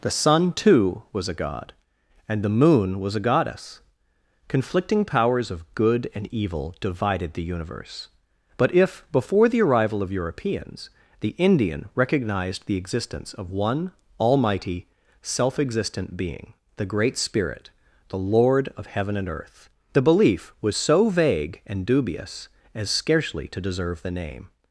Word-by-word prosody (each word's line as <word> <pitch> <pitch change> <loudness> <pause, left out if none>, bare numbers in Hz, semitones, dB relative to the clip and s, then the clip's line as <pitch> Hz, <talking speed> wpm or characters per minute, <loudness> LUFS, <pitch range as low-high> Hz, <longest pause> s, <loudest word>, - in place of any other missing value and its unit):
The - - -3
sun, 160 +4 +4
too, 105 - +4
was - - -3
a - - -4
god, - - -7 0.5
and 110 -1 -2
the 105 +1 0
moon 115 - +5
was 100 +2 -4
a - - -1
goddess. - - -1 0.7
Conflicting 185 - 0
powers 120 - +1
of 85 -2 -12
good 115 +2 +2
and 100 -1 -7
evil 90 - -5
divided 90 -4 -3
the 85 - -5
universe: 85 -2 -9 0.5
but 125 +5 +3
if, 185 +1 +3
before 195 - +4
the 240 -1 +1
arrival 110 - +3
of 95 -1 -5
Europeans, 90 -4 -6 0.3
the 105 0 -4
Indian 145 - +3
recognized 105 -9 -1
the 100 - -2
existence 115 +6 -6
of 95 -4 -11
one, 115 - -2 0.3
almighty, 105 -7 +1 0.3
self 130 +3 -1
existent 110 -8 -3
Being, 95 +4 -8 0.2
the 105 - -4
Great 105 +2 0
Spirit, - - -2 0.4
the 95 - -7
Lord 120 +8 +3
of 105 - -12
Heaven 100 +1 -4
and 95 -2 -4
Earth, - - -11 0.3
the 140 +1 +4
belief 170 +7 +4
was 105 -2 -1
so 200 +9 +4
vague 110 - +1
and 95 -3 -7
dubious 130 0 -2 0.3
as 105 -2 -5
scarcely 160 -1 +1
to 95 - -9
deserve 90 -3 -5
the 95 - -6
name. 85 -7 -9
105 Hz, 150 wpm, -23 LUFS, 95-135 Hz, 0.7 s, moon